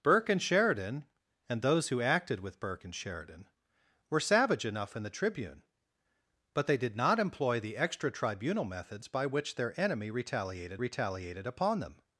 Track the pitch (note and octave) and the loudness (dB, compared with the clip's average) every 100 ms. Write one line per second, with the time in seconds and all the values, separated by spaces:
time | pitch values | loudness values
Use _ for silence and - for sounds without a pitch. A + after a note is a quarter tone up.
0 | C#3+ G3+ A3 F#3+ - F3+ A3+ G#2 F#2+ C#3+ | 6 6 6 0 4 4 4 2 -2 -6
1 | - _ _ _ _ A#2 B2+ E3 D#3 B2 | -10 _ _ _ _ 0 4 4 2 2
2 | A#2+ E3+ - A2 F#2+ - G2+ F#2 F#2 - | 4 2 2 -4 -4 -6 -6 -6 -8 -10
3 | G2+ F2 D#2 E2 E2+ _ _ _ _ _ | -8 -8 -10 -18 -20 _ _ _ _ _
4 | _ D#3 - G#3+ C4 D3+ A#2 G#2+ G2+ A#2 | _ -2 4 4 6 2 0 -4 -4 -6
5 | G#2+ - F#3+ - F#2 C#2+ _ _ _ _ | -8 -2 -2 -2 -10 -12 _ _ _ _
6 | _ _ _ _ _ - C#3+ C3+ A#2+ G#2 | _ _ _ _ _ -2 0 2 0 2
7 | C#3 A3+ G3 - C3+ A#2+ G#2+ A2 E3 - | 4 4 2 0 0 0 -2 -2 -2 0
8 | C#3+ - A#2 G2 B2+ G#3+ A2+ F#2 - G#2 | -4 0 -2 0 -2 -2 -2 -6 -8 -12
9 | - C3 C#3 C#3 C#3+ - A#2 - G3 C3 | -6 -4 0 -2 -2 -4 -4 -2 -2 -2
10 | G#2 A#2 A#2+ B2 F#2+ F#2 F2 F#2+ B2 - | -4 -4 -2 -4 -4 -6 -10 -6 -4 -2
11 | G#2+ F#2+ F2+ F2 G#2 - G3 A3 F#2 - | -2 -4 -8 -8 -10 -2 0 0 -6 -12
12 | _ | _